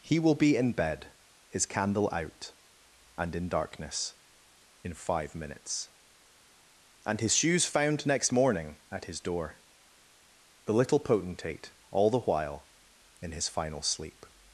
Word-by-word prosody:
He 155 - +2
will 165 -1 +6
be 150 0 +5
in 125 -1 +2
bed, 80 -6 -3 0.4
his - - +1
candle 100 +1 +1
out, 80 -2 -7 0.7
and 85 -2 -3
in 85 +1 -4
darkness, - - -3 0.7
in - - -9
five 75 -2 -4
minutes, 75 -4 -6 1.1
and 105 +1 -2
his 110 -2 +5
shoes 170 +2 +6
found 150 -1 +1
next 135 -3 +3
morning 85 - +2
at - - -9
his 80 - -7
door, 85 -3 -5 1.1
the - - -1
little 125 +6 +4
potentate 90 - -2 0.2
all 100 +2 +5
the 125 0 +1
while 75 -7 -2 0.5
in - - -9
his - - -1
final 80 -3 -5
sleep. - - -2
100 Hz, 135 wpm, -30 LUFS, 80-130 Hz, 1.1 s, will